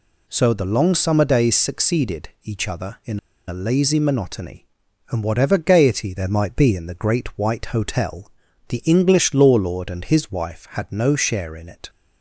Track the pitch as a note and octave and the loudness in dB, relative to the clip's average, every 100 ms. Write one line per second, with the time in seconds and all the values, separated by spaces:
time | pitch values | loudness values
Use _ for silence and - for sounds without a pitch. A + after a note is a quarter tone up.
0 | _ _ _ - A#2+ G#2 F#2 A2+ F3 F3+ | _ _ _ 0 0 0 -2 2 2 0
1 | - D#3 C#3+ B2 A#2+ A2+ - - - E3+ | 0 2 4 2 2 0 -2 -4 -2 0
2 | B2+ D#2+ - _ - G2+ G#2+ F#2+ F#2+ - | -2 -6 -10 _ -12 -8 -6 -6 -10 -12
3 | - G#2 _ _ - F2+ G2 C3 C#3+ D3+ | -8 -8 _ _ -12 -6 -2 0 0 0
4 | D3 C3+ F#2+ - E2+ - _ _ _ _ | 0 -2 -4 -10 -12 -14 _ _ _ _
5 | _ A#2 G#2+ A2 C#3 F#3 D#3+ F3+ C#3 - | _ -4 -2 0 2 2 4 6 6 2
6 | G2+ F2+ F#2 G#2 G#2+ - C#3 F#2 E2 F2 | -8 -6 -2 0 0 2 2 2 -6 -4
7 | G#2+ A#2+ - - G#2 A#2 - A2+ G2+ - | -2 -2 -4 -4 -2 -2 -4 -4 -2 -4
8 | F2+ E2 - _ _ _ _ B2 - F3 | -4 -8 -18 _ _ _ _ -4 2 4
9 | F3+ F#3 - C3+ C#3 A#2+ F#2 F2+ F2+ F2+ | 6 4 2 6 6 6 2 -4 -8 -10
10 | - D#3 - F#2 E2+ E2 - - G2 G2 | 0 0 0 -6 -6 -8 -10 -10 -6 -2
11 | B2 D3 - G#2+ E2 D#2+ E2 - - _ | 0 0 -2 -4 -6 -12 -16 -18 -20 _
12 | _ _ | _ _